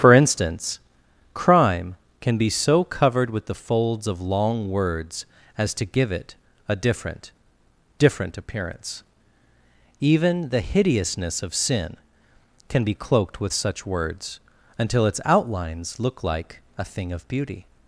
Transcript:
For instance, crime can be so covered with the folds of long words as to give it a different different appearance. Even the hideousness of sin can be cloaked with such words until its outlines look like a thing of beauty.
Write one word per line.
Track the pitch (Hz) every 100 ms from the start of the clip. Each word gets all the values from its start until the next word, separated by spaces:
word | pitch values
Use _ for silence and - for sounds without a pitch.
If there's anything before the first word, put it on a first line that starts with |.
For | 127
instance, | 127 143 - 85 80 - - _ _ _ _ _
crime | - - 180 120 87 90 90 _ _
can | 127
be | 113 110
so | - - 160
covered | 180 - 139 123 123
with | 110
the | -
folds | 98 - 117 117 110 107
of | 90
long | 92 98 107 117 101
words | 95 92 82 80 - - _ _ -
as | 107
to | -
give | 101 131 123
it | 90 - - _ _ -
a |
different | 104 120 110 85 80 - _ _ _ _ _ _ _
different | 143 - 92
appearance. | 101 - 110 87 90 - - _ _ _ _ _ _ _ _ _ _
Even | 143 156 175 175 147
the | 123
hideousness | - 190 196 117 87 - 87 -
of | 90
sin | - - 120 82 - _ _ _ _ _ _ _
can | 139
be | 107
cloaked | 98 - 123 92 -
with | 98
such | - 104 -
words | 98 90 80 87 - - _ _ _ -
until | 113 123
its | 107 -
outlines | - 165 117 98 82 82 85 -
look | 120 -
like | 90 80 - - _ -
a |
thing | 95 - 90
of | 87 -
beauty. | 127 143 98 _ _